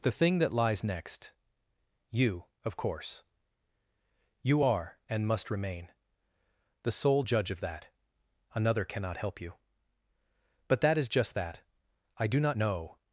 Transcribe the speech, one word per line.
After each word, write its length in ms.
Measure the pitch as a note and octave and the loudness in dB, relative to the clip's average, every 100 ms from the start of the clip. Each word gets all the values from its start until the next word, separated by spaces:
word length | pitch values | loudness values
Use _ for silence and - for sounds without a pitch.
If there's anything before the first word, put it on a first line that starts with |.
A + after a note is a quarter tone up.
'The 100 | B2+ | 0
thing 280 | - E3+ F3+ | 2 2 4
that 140 | D#3 | 2
lies 300 | A#2 A#2 G#2+ | 2 2 2
next 500 | G#2+ F2 - - - _ _ _ _ _ _ _ _ | -2 -4 -6 -10 -12 _ _ _ _ _ _ _ _
you, 360 | A2+ B2 F2+ - _ | 0 2 0 -12 _
of 100 | - | -8
course. 480 | - G2+ D#2+ - - _ _ _ _ _ _ _ _ _ _ _ _ | -4 -4 -4 -6 -8 _ _ _ _ _ _ _ _ _ _ _ _
You 220 | B2+ D3 | 2 4
are, 380 | C3+ G2 E2+ - _ | 4 2 -2 -14 _
and 180 | A2 G#2+ | -2 0
must 240 | A2 - | 0 -2
remain, 380 | G2+ G2 F2 F2 _ _ _ _ _ _ _ _ _ | -4 -4 -8 -12 _ _ _ _ _ _ _ _ _
the 80 | A#2 | -2
sole 320 | - C#3+ C#3 | 0 2 2
judge 300 | A#2+ A2+ F#2 | 2 0 0
of 100 | F2+ | -4
that. 280 | E2+ D#2+ - _ _ _ _ _ _ | -6 -8 -16 _ _ _ _ _ _
Another 300 | A2+ A2 G#2+ | 0 0 0
cannot 320 | F#2+ A2 F#2 F2 | -2 -6 -6 -4
help 240 | G#2 - | -6 -6
you.' 140 | E2+ - _ _ _ _ _ _ _ _ _ _ _ | -12 -12 _ _ _ _ _ _ _ _ _ _ _
'But 140 | C3 | 2
that 160 | D3+ D#3+ | 4 2
is 100 | B2+ | 2
just 260 | C3 A2+ | 2 0
that 280 | G#2 E2+ E2 _ _ _ _ _ - | -2 -6 -10 _ _ _ _ _ -4
I 80 | A2+ | 0
do 140 | C#3 | 2
not 180 | D3+ A#2+ | 2 2
know.' 420 | A2 F2+ E2 - _ | 0 -2 -8 -16 _